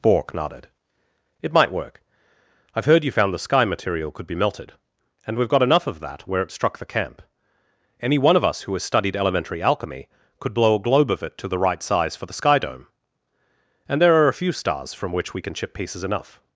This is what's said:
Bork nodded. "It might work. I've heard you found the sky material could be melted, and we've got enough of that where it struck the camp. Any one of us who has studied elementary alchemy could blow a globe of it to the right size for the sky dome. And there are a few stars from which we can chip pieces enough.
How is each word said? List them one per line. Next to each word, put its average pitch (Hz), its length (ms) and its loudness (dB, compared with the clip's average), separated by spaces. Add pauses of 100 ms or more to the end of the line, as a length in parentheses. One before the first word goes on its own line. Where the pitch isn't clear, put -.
Bork 98 320 4
nodded. 76 340 -8 (760)
"It 156 100 -6
might 160 180 0
work. 85 300 -8 (720)
I've 117 120 -6
heard 156 180 4
you 135 80 -4
found 98 240 0
the - 120 -10
sky 131 180 2
material 82 460 -4
could 85 140 -14
be 82 100 -8
melted, 98 380 -4 (540)
and 113 100 -6
we've 120 160 0
got 135 80 4
enough 143 240 4
of 90 140 -6
that 71 280 -12
where 92 140 0
it 92 100 -6
struck - 280 -2
the - 60 -12
camp. 78 360 -6 (800)
Any 135 160 0
one 143 180 6
of 180 80 4
us 85 180 -2
who 98 120 -6
has 87 100 -4
studied 98 320 0
elementary 92 460 -2
alchemy 85 460 -2 (320)
could 110 160 -6
blow 110 200 6
a 104 40 -2
globe 127 320 2
of - 100 -2
it 82 160 -10
to - 100 -10
the 92 120 -4
right 90 240 0
size 85 320 0
for - 100 -10
the - 140 -14
sky 147 180 4
dome. 65 300 -6 (1000)
And 147 140 0
there 170 220 6
are 147 40 6
a 123 60 4
few 180 180 -2
stars 71 420 -6
from 92 180 -6
which 87 220 -4
we - 80 -6
can 87 120 -8
chip - 220 -10
pieces 90 280 -8
enough. - 380 -6 (140)